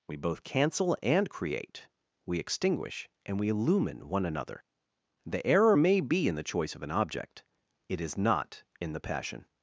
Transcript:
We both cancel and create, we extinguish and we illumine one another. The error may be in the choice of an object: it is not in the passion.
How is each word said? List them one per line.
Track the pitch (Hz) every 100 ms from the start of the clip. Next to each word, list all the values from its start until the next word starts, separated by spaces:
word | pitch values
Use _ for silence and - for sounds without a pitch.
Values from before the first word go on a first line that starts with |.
| -
We |
both | 76 85 80
cancel | - 131 151 - 180 -
and | 110 170 208
create, | - 82 69 - - - _ _ _
we | - 87
extinguish | - - 190 135 60 - - _
and | - 98
we | 104
illumine | 107 123 196 98 62 71
one | 98
another. | 90 78 62 - _ _ _ _ _ _
The | - 95
error | - 175 220
may | 185 175 196
be | 131 175 131
in |
the | 76
choice | - 90 78
of | 73
an | 73
object: | 87 95 - 50 - _ _ _ _ _
it | 90
is | 82 -
not | 107 87 - - _ _
in | 82
the | 78
passion. | - 73 - 57 - _